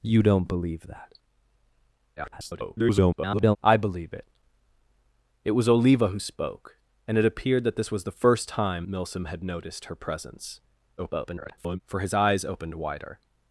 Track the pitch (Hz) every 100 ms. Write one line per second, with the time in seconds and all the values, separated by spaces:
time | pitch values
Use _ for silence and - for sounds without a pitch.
0 | 110 113 107 98 87 90 87 82 - -
1 | - _ _ _ _ _ _ _ _ _
2 | _ - - - - - - - 117 98
3 | 92 85 87 101 110 104 107 110 104 90
4 | 80 - - _ _ _ _ _ _ _
5 | _ _ _ _ 107 113 117 117 123 131
6 | 104 98 - - 78 - - _ _ _
7 | - 110 110 - 131 127 117 110 110 104
8 | 98 - 123 120 - - 101 87 92 95
9 | 90 92 82 87 92 85 82 - - 85
10 | - 78 64 - - - _ _ _ -
11 | 87 80 - 87 - - 87 92 _ 95
12 | 95 101 104 98 78 95 82 80 76 73
13 | - - _ _ _